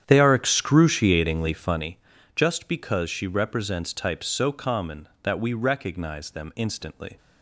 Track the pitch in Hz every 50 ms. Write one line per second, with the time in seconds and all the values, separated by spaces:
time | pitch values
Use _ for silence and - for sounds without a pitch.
0 | _ - 139 139 143 139 135 123 - - - - - - 139 156 165 156 - -
1 | 110 98 90 82 82 80 80 80 80 80 80 - - 90 85 80 78 80 90 _
2 | _ _ _ _ _ _ _ - 147 165 165 - - _ - - - - 107 92
3 | 85 82 - - 101 95 90 101 107 - - 120 101 101 98 87 85 - - -
4 | - 95 80 - - - - - 123 143 139 - - 131 120 107 90 80 76 76
5 | 78 _ _ _ - 101 95 87 113 120 120 110 117 131 139 - - 95 82 90
6 | 82 78 76 76 76 - _ 80 78 78 - 110 113 107 - - - 80 - _
7 | - - 95 _ _ _ _ _